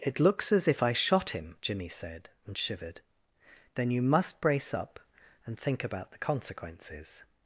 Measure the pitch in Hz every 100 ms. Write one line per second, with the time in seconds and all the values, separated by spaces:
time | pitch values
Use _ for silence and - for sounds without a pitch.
0 | - - 165 202 - 202 165 143 120 123
1 | - 190 - 82 80 - - 101 85 -
2 | 85 82 - _ - 98 - 101 82 -
3 | _ _ _ _ - - _ - 123 123
4 | 127 151 180 - 156 143 - 95 - -
5 | _ _ - _ - 110 - 127 117 95
6 | 92 - - 139 - 98 85 82 - 78
7 | 78 - - _